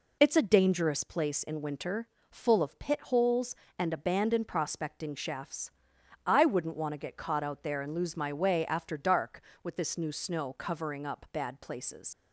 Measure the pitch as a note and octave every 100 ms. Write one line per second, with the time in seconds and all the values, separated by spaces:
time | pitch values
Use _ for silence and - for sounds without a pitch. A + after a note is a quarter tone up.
0 | _ _ D4 E4 G#3+ G3+ F#3+ F3+ E3 C#3+
1 | - F3 D3+ C#3+ - D#3 D3 D3 F3+ G#3
2 | A#3 _ _ - - G#3+ D3 _ - D4
3 | - B3 A#3+ A#3+ B3 - _ - E3+ D#3
4 | F3 F#3 G#3+ A3+ A3 F3 D3 - D3+ _
5 | D3+ D3+ - C3+ C#3 - - _ _ _
6 | _ - - A3+ D#4+ G3 D#3 D#3 D3+ D3
7 | D3 - - D3+ D3 C#3+ D3+ C#3+ C#3+ E3
8 | F3 E3 D3 D3 F#3+ E3+ D#3+ E3 - D3
9 | F3+ F3 A#2 - - - F3 - D#3+ -
10 | D#3 - - E3 C#3 - - D#3+ D#3 C#3+
11 | D3 C3 - D#3 B2+ C3 - B2+ - E2+
12 | - - _